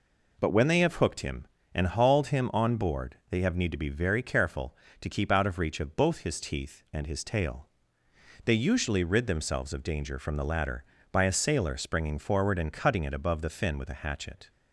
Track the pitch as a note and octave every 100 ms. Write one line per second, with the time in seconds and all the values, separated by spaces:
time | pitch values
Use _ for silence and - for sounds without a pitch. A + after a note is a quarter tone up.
0 | _ _ _ _ E2+ G2 C#3 F3 F3 -
1 | G#2+ - C#2 C2 C#2 _ _ - F2+ G#2
2 | B2 C#3+ C#3+ C#3+ B2+ G#2+ A2+ A#2 F#2+ C2+
3 | C2 - _ F2+ F#2 F2 F2 D2 D2+ C#2
4 | F2+ A2 - B2 F2 - B1+ _ - -
5 | F#2 - G2 G2 G2 F2+ D#2+ - D2 -
6 | D3+ - F2+ - - C#2+ C2+ - _ D2+
7 | D2+ D2 - A2 D#2+ B1+ - _ _ _
8 | _ _ - - - A2 C#3+ B3 - G2+
9 | E2+ G#2 A#2 D#2+ - C#2 C2 C#2+ D2+ D2+
10 | C#2 C2+ - D2 C#2+ E2 D2 B1 - _
11 | _ G2 F#2+ F#2 - D3 D#2+ B1 - E2+
12 | D#2 D2 - G2 G2 F2+ D#2 - D3+ A2
13 | D2 C#2 F2 E2 D#2+ - F#2+ C#2 C2 -
14 | D2+ C#2 - - - _ _